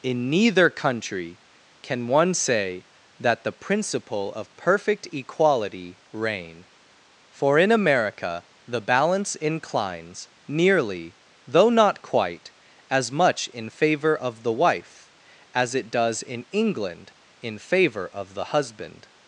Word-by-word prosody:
In 125 Hz, -1 st, -3 dB
neither 185 Hz, 0 st, +6 dB
country 110 Hz, -, -4 dB, 0.4 s
can 120 Hz, -3 st, -5 dB
one 165 Hz, +8 st, +4 dB
say 95 Hz, -, 0 dB, 0.3 s
that -, -, +1 dB
the -, -, -3 dB
principle 195 Hz, -, -4 dB
of 105 Hz, -3 st, -12 dB
perfect 205 Hz, +3 st, 0 dB
equality 130 Hz, -, -1 dB
reign; 95 Hz, -6 st, -6 dB, 0.6 s
for 140 Hz, +1 st, +2 dB
in 195 Hz, +5 st, +6 dB
America 150 Hz, -, +1 dB, 0.2 s
the 120 Hz, -1 st, -4 dB
balance 160 Hz, -, +2 dB
inclines 95 Hz, -, -5 dB, 0.2 s
nearly, 125 Hz, -, +1 dB, 0.3 s
though 165 Hz, -, +6 dB
not 220 Hz, -5 st, +4 dB
quite, 85 Hz, -, -2 dB, 0.4 s
as 130 Hz, -2 st, +1 dB
much 175 Hz, +6 st, +2 dB
in 115 Hz, -2 st, -11 dB
favor 155 Hz, 0 st, +2 dB
of 115 Hz, -3 st, -7 dB
the 115 Hz, -, 0 dB
wife -, -, -1 dB, 0.4 s
as 125 Hz, +1 st, 0 dB
it 130 Hz, -, -3 dB
does 115 Hz, -2 st, 0 dB
in 120 Hz, -2 st, -11 dB
England 200 Hz, -, -3 dB, 0.3 s
in 110 Hz, -3 st, -9 dB
favor 180 Hz, -, +1 dB
of 100 Hz, -1 st, -12 dB
the -, -, -6 dB
husband. 135 Hz, -8 st, -5 dB
125 Hz, 125 wpm, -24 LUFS, 105-165 Hz, 0.6 s, neither